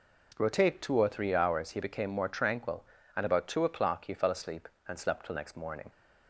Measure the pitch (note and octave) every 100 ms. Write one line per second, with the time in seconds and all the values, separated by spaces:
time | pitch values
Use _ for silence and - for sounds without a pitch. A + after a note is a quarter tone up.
0 | _ _ _ - G#2+ - F#3+ - - C3
1 | G#2 - G2+ F2+ F2 D#2+ D#2+ G#2 G2 -
2 | G2 G2 F#2+ - A2 A#2+ - E2 - -
3 | - - G2 F2+ - D#3+ E3 - F#2+ E2+
4 | - F#2 F#2 F2+ - E2 - _ - F2
5 | - D2+ - D#2+ D2 - D#2+ D#2 - _
6 | _ _